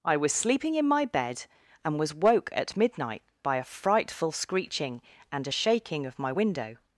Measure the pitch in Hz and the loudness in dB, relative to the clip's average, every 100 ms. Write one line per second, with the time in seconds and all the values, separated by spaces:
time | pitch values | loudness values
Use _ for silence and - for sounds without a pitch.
0 | - 151 147 - 226 269 320 311 285 294 | 2 2 2 2 2 2 2 0 2 2
1 | 277 143 123 123 - _ _ _ 160 151 | 2 -2 -2 -8 -14 _ _ _ -4 0
2 | 151 151 202 233 - - - 190 240 - | -2 4 4 4 0 -6 -4 0 0 0
3 | 123 110 _ _ 143 131 127 - 196 214 | -6 -6 _ _ -2 -2 -2 -4 2 2
4 | - - 160 - - 185 - - 139 120 | 0 -4 -4 -2 -2 -4 -2 -6 -6 -8
5 | - - - 143 139 - 220 226 - 156 | -16 -20 -8 -6 -4 0 2 2 0 -6
6 | 135 - 135 139 214 156 110 117 _ | -6 -4 -2 0 0 0 -8 -12 _